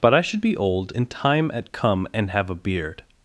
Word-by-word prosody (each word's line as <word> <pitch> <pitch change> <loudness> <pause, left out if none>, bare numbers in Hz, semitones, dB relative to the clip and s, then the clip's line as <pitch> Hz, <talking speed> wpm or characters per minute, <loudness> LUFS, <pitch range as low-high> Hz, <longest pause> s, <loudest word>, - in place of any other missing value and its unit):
But 120 - +7
I - - +8
should 210 +4 -2
be 220 -3 +2
old 95 -1 -1
in 120 +2 0
time 150 +5 +2
at 120 - -7
come 95 -2 +1
and 105 -3 -1
have 100 -1 -1
a - - -4
beard. 85 -3 -5
105 Hz, 240 wpm, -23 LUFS, 95-140 Hz, -, I